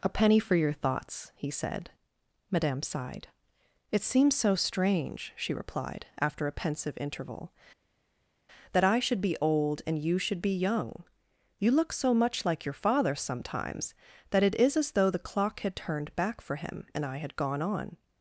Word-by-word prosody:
"A 190 - +2
penny 215 +2 +6
for 215 -4 +2
your 155 -3 +3
thoughts," 135 -3 -4
he - - -6
said. - - -5 0.6
Madame 155 -8 0
sighed. 135 -4 -6 0.6
"It 210 - +2
seems 270 +6 +5
so 215 -8 +3
strange," 185 -3 0
she - - -2
replied, - - -6 0.2
after 150 0 0
a 145 - -6
pensive 150 -2 -4
interval, 145 0 -8 1.2
"that 185 - +4
I 200 +5 +6
should 245 -4 +1
be 190 -5 0
old 150 -1 +1
and 160 -1 -1
you 165 +4 +1
should 185 0 -1
be 195 0 +1
young. 190 +5 -1 0.6
You 215 +2 +4
look 320 +6 +3
so 255 -3 +3
much 235 +1 +2
like 170 -4 -1
your 140 - -3
father 225 - +2
sometimes - - -5 0.4
that 195 - +5
it 200 +2 +4
is 255 +5 +5
as 300 -1 +1
though 190 -1 +5
the 180 - -2
clock 200 +4 -2
had 200 -2 -4
turned 150 -2 -5
back 190 +7 -1
for 140 - -5
him 175 +4 -9
and 150 - -2
I 135 -1 -5
had 145 -1 -8
gone 140 0 -1
on. 190 -1 -3
185 Hz, 180 wpm, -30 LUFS, 150-215 Hz, 1.2 s, penny